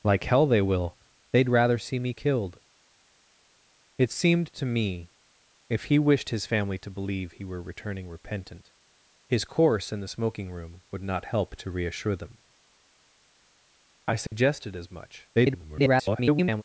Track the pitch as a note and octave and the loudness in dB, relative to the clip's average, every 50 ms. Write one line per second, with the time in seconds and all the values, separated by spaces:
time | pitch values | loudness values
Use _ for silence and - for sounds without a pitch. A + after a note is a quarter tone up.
0 | - G#2+ G2+ F#2+ - - B2+ C3 D#3 C#3+ B2 G#2 G2 F#2+ F#2+ F2+ F2 E2+ - _ | 4 2 2 2 2 2 4 4 6 6 6 4 4 4 2 0 0 -4 -6 _
1 | _ _ _ _ _ _ - B2 C3 B2 A#2+ A#2+ A#2+ A#2+ A#2+ A2+ - - C3+ B2 | _ _ _ _ _ _ 2 4 4 6 4 4 4 4 2 0 -2 -6 -6 -4
2 | B2 B2 A#2+ - - D3 C#3 A#2+ G2+ F2+ F2 - _ _ _ _ _ _ _ _ | -4 -4 -6 -2 0 0 0 0 -2 -4 -8 -14 _ _ _ _ _ _ _ _
3 | _ _ _ _ _ _ _ _ _ _ _ _ _ _ _ _ _ _ _ - | _ _ _ _ _ _ _ _ _ _ _ _ _ _ _ _ _ _ _ 0
4 | C3 A#2+ - - - E3+ E3+ E3+ E3+ - _ - C#3 B2+ A#2 A#2 A2 G2+ F#2 F2 | 0 0 0 0 2 2 2 2 0 -4 _ -6 -4 -2 0 0 0 -2 -4 -6
5 | E2+ - _ _ _ _ _ _ _ _ _ _ _ _ A#2+ G#2+ - - D3 D3 | -10 -16 _ _ _ _ _ _ _ _ _ _ _ _ -4 -4 0 2 2 4
6 | D3 D3 C#3+ C3 - - B2 G#2+ - - A#2 G#2+ G2+ G2 F#2+ F#2 - G2 F#2 G2 | 6 4 4 2 2 -4 -6 -6 -2 -2 0 0 0 0 -4 -6 -8 -10 -8 -6
7 | G2 G2 G2 F#2+ F#2 E2+ - - G2+ F#2+ F#2 F2+ F2 F2+ F#2 - - G#2+ G2 F#2+ | -4 -4 -4 -4 -4 -8 -10 -12 -10 -8 -8 -8 -8 -10 -12 -10 -8 -8 -8 -8
8 | F#2 F2+ E2+ E2 _ - G#2+ G2+ F2+ - F2 F2 _ _ _ _ _ _ _ _ | -8 -10 -14 -14 _ -8 -8 -8 -8 -10 -16 -18 _ _ _ _ _ _ _ _
9 | _ _ _ _ _ _ B2 A2+ - - - - E3 D3+ A#2 G2 - - A2+ G#2 | _ _ _ _ _ _ -2 -2 -2 -2 2 4 4 4 4 2 -2 -6 -8 -8
10 | G2 F#2+ - - A#2 A2+ - - G2 F#2 F2+ F2 E2+ E2 E2+ F2+ _ _ - F#2+ | -8 -8 -6 -2 -2 -2 -2 -4 -10 -8 -10 -10 -12 -12 -16 -20 _ _ -10 -8
11 | F#2+ G2 F#2 F2 - - - G#2+ F#2 - - - - G2 F2 F2+ F2 E2+ - - | -4 -4 -4 -4 -4 -2 -2 -2 -2 -2 -6 -10 -8 -6 -4 -2 -4 -4 -4 -4
12 | - G#2+ G2 F2 E2 D#2+ - _ _ _ _ _ _ _ _ _ _ _ _ _ | -2 -2 -2 -2 -6 -16 -16 _ _ _ _ _ _ _ _ _ _ _ _ _
13 | _ _ _ _ _ _ _ _ _ _ _ _ _ _ _ _ _ _ _ _ | _ _ _ _ _ _ _ _ _ _ _ _ _ _ _ _ _ _ _ _
14 | _ - A2+ A2 - - A2 G#2+ B2 C#3 D3 - - G#2 F#2+ F2+ E2+ - F2+ E2 | _ -2 -2 -2 -4 -8 0 2 2 2 2 -2 -10 -12 -10 -10 -12 -12 -14 -16
15 | - - - - - _ _ A#2 B2 C3+ C3 F2+ D#2+ D#2 - - C#3 C3+ C3 C3 | -16 -16 -20 -20 -20 _ _ 4 4 4 2 -2 -10 -12 0 0 4 4 4 2
16 | - - G#2 - B2 B2+ D3+ D3+ F3+ F3+ - G#2+ | 2 0 0 2 2 2 2 2 2 0 0 0